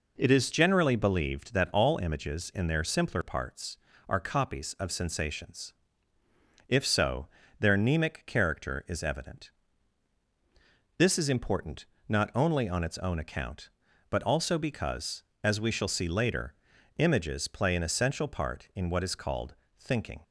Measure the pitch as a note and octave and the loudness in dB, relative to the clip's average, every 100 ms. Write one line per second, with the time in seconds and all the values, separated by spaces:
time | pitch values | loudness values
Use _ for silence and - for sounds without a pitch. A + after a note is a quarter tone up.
0 | _ - C3+ C3+ A#2+ - E3+ F#3+ D3+ A#2 | _ -2 4 6 4 2 4 6 4 4
1 | G#2 F#2 C#2+ C#2 - F#2+ F2 G2+ B2+ E3 | 4 2 0 -4 -2 0 2 4 4 2
2 | E2+ D2+ D2 D#2 - G#2 E2+ D#2+ D#2 - | 0 -2 -4 -6 -6 -4 0 0 0 -2
3 | E3+ F2+ - C2+ B1+ - - - _ - | 0 -2 -4 -6 -6 -10 -14 -14 _ -20
4 | - F#2+ - C#3+ C3 C#2 D2+ - F#2 - | -4 -4 -2 -2 -2 -6 -10 -8 -6 -4
5 | F2 - D#2 - - - - _ _ _ | -4 -2 -4 -6 -12 -14 -16 _ _ _
6 | _ _ _ _ _ _ - C3 - - | _ _ _ _ _ _ 0 0 2 2
7 | C#2+ C2 C2+ _ _ _ G#2+ G2 A2+ D#3+ | 2 -2 -8 _ _ _ 4 4 4 2
8 | D#3+ - - B2 F2 C#2+ - C#2 - E2+ | 0 -4 -4 2 2 0 -6 -8 -6 -4
9 | D#2 D2 - - - _ _ _ _ _ | -4 -6 -10 -18 -20 _ _ _ _ _
10 | _ _ _ _ _ _ _ _ _ - | _ _ _ _ _ _ _ _ _ 2
11 | F3 F#3 C#3+ B2 - F2+ E2 - - _ | 2 4 0 0 0 -2 -2 -12 -16 _
12 | - G#2+ G#2 A#2 D#3+ D3 G#2+ F2+ E2+ - | 0 0 2 2 2 2 0 0 -2 -2
13 | F#2 E2 D2+ - B1 - - _ _ _ | -4 -4 -4 -6 -6 -8 -18 _ _ _
14 | _ G2+ G#2+ D3+ - E3+ D#3 - C#2 B1 | _ -2 2 0 0 0 -2 -4 -4 -4
15 | - - _ _ G#2+ G#2 A2 - F#2+ - | -6 -10 _ _ 0 2 0 0 -2 -2
16 | F2 E2+ A#2+ B1 A#1+ _ _ _ _ - | 0 0 0 -2 -8 _ _ _ _ 0
17 | D#3+ B2+ E2 C2+ - - G2 F2+ E2 - | 2 2 0 -6 -8 0 2 2 0 0
18 | B2+ - D3 - C2+ B1 - - F2 F2 | 0 0 -6 -2 -4 -4 -12 -4 -2 0
19 | F2+ - - B1+ B1 - _ _ - B2 | -2 -4 -6 -6 -6 -14 _ _ -4 -4
20 | - - _ | -4 -14 _